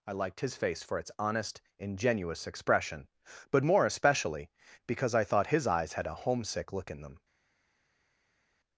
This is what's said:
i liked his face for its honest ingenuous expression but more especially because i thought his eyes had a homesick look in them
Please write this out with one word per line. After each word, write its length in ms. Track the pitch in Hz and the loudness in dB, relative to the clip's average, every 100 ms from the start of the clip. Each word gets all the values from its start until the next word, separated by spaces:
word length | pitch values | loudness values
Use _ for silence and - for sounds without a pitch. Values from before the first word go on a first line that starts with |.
| - | -6
i 60 | |
liked 260 | 98 95 - | -4 -4 -2
his 160 | 135 | -6
face 260 | - 101 92 | 0 -2 -2
for 160 | - 92 | -4 -4
its 140 | - - | -4 -4
honest 420 | 107 110 104 - _ _ | 0 0 -4 -10 _ _
ingenuous 680 | 101 95 123 113 85 80 - | -8 0 2 2 -2 -6 -8
expression 640 | - - 113 - 76 71 _ - - - | -6 2 4 2 -10 -14 _ -20 -20 2
but 140 | 139 147 | 2 6
more 200 | 190 117 | 4 4
especially 640 | - 143 139 87 76 73 _ - - - | 4 4 4 -2 -6 -10 _ -20 -18 -6
because 280 | 120 127 | -2 2
i 120 | 113 104 | 2 4
thought 220 | 107 98 | 2 4
his 200 | 156 117 | 2 2
eyes 240 | 85 82 | 0 0
had 160 | - 82 | -4 -6
a 160 | 78 | -4
homesick 480 | - 123 107 87 82 | -2 -2 -2 -6 -4
look 180 | 95 - | -8 -8
in 120 | 76 | -12
them 180 | 73 69 _ _ _ _ _ _ _ _ _ _ _ _ _ _ _ | -12 -16 _ _ _ _ _ _ _ _ _ _ _ _ _ _ _